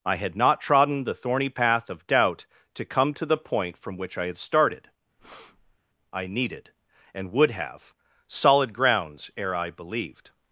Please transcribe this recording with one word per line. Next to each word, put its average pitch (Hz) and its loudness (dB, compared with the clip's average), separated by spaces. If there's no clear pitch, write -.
I 95 0
had 87 -6
not 127 2
trodden 143 2
the 113 -4
thorny 135 -4
path 117 0
of - -12
doubt 107 2
to - -8
come 143 2
to - -6
the 151 2
point 92 -4
from 98 -12
which 92 -8
I 90 -2
had 90 -6
started; - 0
I 95 -6
needed, 101 -6
and 95 -8
would 131 4
have, 73 -12
solid 139 4
grounds 98 0
ere 95 -4
I 87 -4
believed. 87 -10